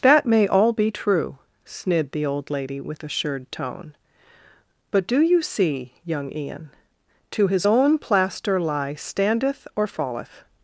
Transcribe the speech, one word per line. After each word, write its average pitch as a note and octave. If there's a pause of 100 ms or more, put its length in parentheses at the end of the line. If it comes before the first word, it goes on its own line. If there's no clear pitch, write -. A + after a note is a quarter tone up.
That C#4
may A3
all A3
be A3
true," D3+ (260)
snid E3
the D3+
old C#3+
lady C#3
with D3
assured C#3
tone;" D3 (960)
but F#3+
do C4
you E4+
see, C#3+ (120)
young D3
»ian,' D3 (600)
To G#3
his F#3
own C4+
plaster F#3+
lie D3
standeth A3+
or G#3+
falleth' - (180)